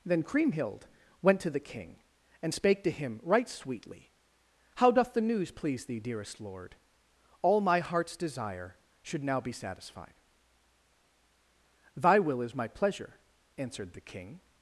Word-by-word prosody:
Then 175 -3 +2
Kriemhild 285 - -1 0.3
went 195 0 +6
to 175 - -2
the 145 -3 -3
king, 145 - -14 0.4
and 160 -1 -2
spake 200 +4 +3
to 175 - +3
him 135 -8 -7
right 225 +7 +3
sweetly, 130 - -11 0.6
"How 250 0 +8
doth 250 0 +3
the 230 - +2
news 220 -7 0
please 140 -7 -4
thee, 120 -4 -6
dearest 115 -1 -8
lord? 95 -4 -13 0.7
All 200 +4 +6
my 175 -3 +4
heart's 170 0 -2
desire 95 - -7 0.2
should 160 -4 -6
now 135 -2 0
be 125 -1 -7
satisfied." - - -12 1.8
"Thy 205 - +7
will 145 -10 0
is 120 -1 -6
my 120 -4 -4
pleasure," 200 - -3 0.4
answered 110 -9 -9
the - - -15
king. 105 - -15
155 Hz, 150 wpm, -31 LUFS, 120-195 Hz, 1.8 s, How